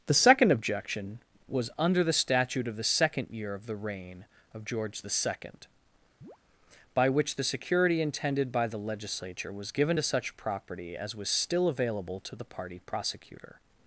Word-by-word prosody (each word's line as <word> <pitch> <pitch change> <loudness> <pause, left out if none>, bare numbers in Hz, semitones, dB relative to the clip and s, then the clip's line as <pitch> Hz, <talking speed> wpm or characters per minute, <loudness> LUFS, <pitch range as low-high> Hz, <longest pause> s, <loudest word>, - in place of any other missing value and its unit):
The 150 - +4
second 250 - +9
objection 105 -2 -2 0.3
was 125 -3 -2
under 180 +3 +3
the 165 -1 +1
statute 125 -3 +2
of 115 - -5
the 115 - -7
second 155 +1 +3
year 105 -3 -7
of 100 +2 -11
the 110 -2 -6
reign 95 -3 -9 0.3
of 110 -1 -12
George 110 -3 -5
the - - -12
Second. - - -2 1.3
by 130 +1 +4
which 150 +2 +1
the 135 - -3
security 180 +4 +2
intended 140 -3 -1
by 120 -2 +1
the 110 - -7
legislature 105 -4 -6
was 100 +1 -9
given 145 +4 +2
to 155 - 0
such 130 -4 -1
property 90 -3 -7
as 105 +2 -7
was 100 -2 -4
still 175 +1 +2
available 105 - -3
to - - -11
the - - -10
party 90 -1 -11
prosecutor. 90 - -7
115 Hz, 170 wpm, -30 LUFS, 100-145 Hz, 1.3 s, second